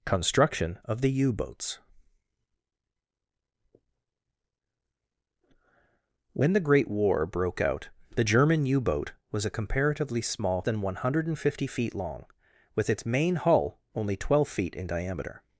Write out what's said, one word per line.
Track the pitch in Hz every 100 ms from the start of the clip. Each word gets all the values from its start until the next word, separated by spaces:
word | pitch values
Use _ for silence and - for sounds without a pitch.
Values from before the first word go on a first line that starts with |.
CONSTRUCTION | - 92 85 - 147 - 80 92
OF | - 113
THE | 135
U | 135 135
BOATS | 92 65 - - - _ - _ _ _ _ _ _ _ _ _ _ _ _ _ _ _ _ _ _ _ _ _ _ _ _ _ _ _ _ _ _ _ _ _ _ _ _ _ _ _ _ _ _ _
When | - 147
the | 202
great | 151 143 -
war | 104 104 82 82
broke | 87 90 -
out, | 76 67 - - -
the | -
German | 110 113 147 160 135
U | 135
boat | 101 73 - - _
was | 107
a | 101
comparatively | - 104 135 147 147 131 120
small | - - 101 92
than | 120 110
one | 95 92
hundred | 127 151 160 160
fifty | 147 - 139
feet | - 117
long, | 98 87 64 - _ _ _ _
with | - -
its | 107
main | 117 127 170 180
hull | 170 143 71 - _
only | - 104 98
twelve | - 147 143
feet | - 92
in | - 90
diameter. | 85 90 87 - - _